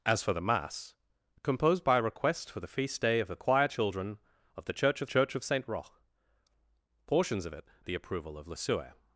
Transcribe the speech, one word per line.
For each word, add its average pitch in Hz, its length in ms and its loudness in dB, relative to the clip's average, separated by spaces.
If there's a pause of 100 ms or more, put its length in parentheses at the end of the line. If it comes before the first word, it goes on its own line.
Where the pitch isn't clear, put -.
As 110 200 2
for 101 100 0
the 85 80 -2
Mass, 95 540 -2 (480)
composed 156 400 2
by 127 140 6
request 123 520 0
for - 100 -10
the 92 80 -8
feast - 340 -4
day 117 180 4
of 104 80 -2
the 87 80 -6
choir 135 320 4
children 101 500 -2 (400)
of 92 80 -14
the - 80 -4
Church 139 260 2
of 143 120 -6
Church - 280 2
of - 120 -4
Saint 135 240 -2
Roch, 95 320 -6 (1040)
portions 131 380 0
of 78 100 -8
it 73 140 -14 (180)
the 90 80 -6
approval 78 440 -6
of 76 80 -12
Lesueur. 82 480 -4 (220)